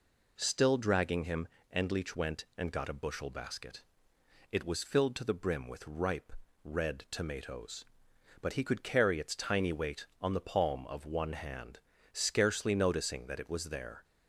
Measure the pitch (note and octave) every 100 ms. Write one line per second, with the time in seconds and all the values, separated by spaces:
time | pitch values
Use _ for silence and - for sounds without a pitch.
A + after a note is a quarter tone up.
0 | _ _ _ - - - C3 C3+ G#2+ F#2+
1 | F2+ F2 E2+ E2 E2+ _ _ F2 F#2 F#2+
2 | F#2 - D#2+ D#2+ - - E2+ D#2 C#2 C#2+
3 | D2+ - C#2 B1 A#1 - B1 - _ _
4 | _ _ _ - - G2 E2+ E2+ - C#3
5 | C#3 B2 A#2+ F2+ F#2+ D#2 B1 B1 - D2+
6 | F#2 F2 - - - _ F2 D#2+ D#2+ C#2
7 | - - D#2+ C2+ - B1+ A1+ - - -
8 | - _ - - G2 C3+ C3 A#2+ - B2+
9 | G#2+ D#2+ - - - G2+ F#2 D#2 D2+ C#2+
10 | - _ F#2+ F#2+ - G2 D#2+ C2+ B1 D2
11 | D2 E2 D#2+ D2+ D#2+ C2 A#1 - _ _
12 | _ - - - G#2 - A2 G2+ F#2+ D#2+
13 | - C2+ B1 C#2 D2 E2+ D#2+ D2 A#1+ A1+
14 | _ _